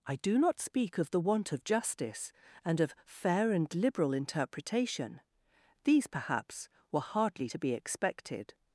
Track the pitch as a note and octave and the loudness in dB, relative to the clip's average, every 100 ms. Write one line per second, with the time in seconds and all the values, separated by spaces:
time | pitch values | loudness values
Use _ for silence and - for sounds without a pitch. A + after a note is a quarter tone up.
0 | - C#3 G3 A#3 E4+ - - C4 A3 - | -6 -2 2 4 4 2 -2 -2 0 0
1 | D#3+ F3+ F3 G#3+ G3 C#3+ - A3 - - | 0 2 2 0 0 -6 0 0 0 -4
2 | A#2 - - _ - - F3 D#3+ D#3 - | -6 -6 -14 _ -20 -8 -2 2 2 0
3 | - - F#3+ F3+ A3+ F#3+ D#3 E3+ B3 A3+ | -20 -4 0 2 2 2 0 2 0 2
4 | D3 C3+ C#3+ D#3+ C3+ - - A3+ A#3+ - | 0 0 -2 -2 -2 -6 -4 -2 -2 -4
5 | A#2 F3 _ _ _ _ _ _ - D4 | -8 -10 _ _ _ _ _ _ 4 4
6 | - C#3+ - B2+ - - - _ _ D3 | 4 -6 -2 -2 -2 -16 -16 _ _ -4
7 | - G#3+ G#3+ - B2 D#3+ C#3 A#2+ - - | 0 0 0 -2 -6 -2 -2 -2 -4 -2
8 | F#3+ - - A2 G#2+ _ _ | -2 -4 -10 -10 -10 _ _